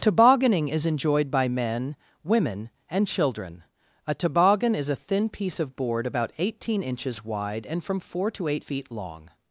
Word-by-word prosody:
Tobogganing 225 - +6
is 155 +2 -1
enjoyed 150 -2 +1
by 135 -2 +2
men, 125 +3 -2 0.3
women, 130 - 0 0.2
and 195 +5 +1
children. 90 - -2 0.4
A 150 - 0
toboggan 195 +6 +4
is 145 -5 -2
a 145 - 0
thin 200 +8 -1
piece 195 -5 -5
of 135 -5 -3
board 120 -2 -2
about 120 -3 -2
eighteen 215 +3 -2
inches 125 -5 -5
wide 105 0 -4
and 165 +1 -4
from 195 +3 -2
four 185 +5 -3
to 175 -6 -5
eight 150 0 -1
feet 135 -2 -7
long. 85 -7 -10
150 Hz, 170 wpm, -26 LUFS, 120-190 Hz, 0.4 s, Tobogganing